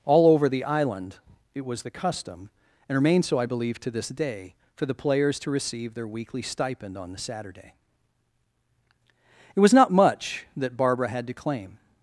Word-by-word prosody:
All 165 +3 +7
over 150 -3 +7
the 130 0 -3
island 130 -11 -3 0.4
it 140 0 -9
was 120 -2 -7
the 125 - -11
custom, 100 - -6 0.4
and 135 - -4
remains 165 +5 +4
so - - 0
I 120 - 0
believe 120 -2 -4
to 130 - -6
this 115 -2 -6
day, 130 - -7 0.2
for 150 - -4
the 135 - -4
players 140 +2 0
to 155 - -6
receive 120 -5 -4
their 115 -1 -8
weekly 115 +3 -9
stipend 125 -5 -6
on 90 -2 -12
the 95 - -15
Saturday. 110 -4 -11 1.8
It - - +1
was 205 +4 +8
not 260 -6 +9
much 195 +1 +3
that 130 -4 -5
Barbara 125 -2 +1
had 125 -1 -6
to 125 - -7
claim. 110 -9 -7
125 Hz, 180 wpm, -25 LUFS, 115-145 Hz, 1.8 s, not